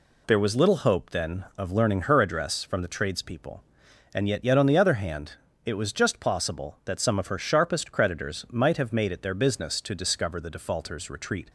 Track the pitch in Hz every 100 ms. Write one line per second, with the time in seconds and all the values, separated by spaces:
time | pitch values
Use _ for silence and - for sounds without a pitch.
0 | _ _ - 107 101 117 180 170 127 92
1 | - 90 80 92 - - 92 98 113 95
2 | 90 147 95 80 73 - - 92 90 -
3 | 101 90 - 85 - - _ _ _ -
4 | _ - 101 104 123 135 139 151 190 120
5 | 95 76 76 - _ _ - 104 104 -
6 | 226 - - 90 - 80 71 _ - 95
7 | - 101 - 95 - 156 170 170 - -
8 | 104 78 69 - - 117 135 160 120 113
9 | 104 87 98 95 135 120 78 - - 80
10 | - - 87 87 80 85 - 85 - 78
11 | - 71 - 95 -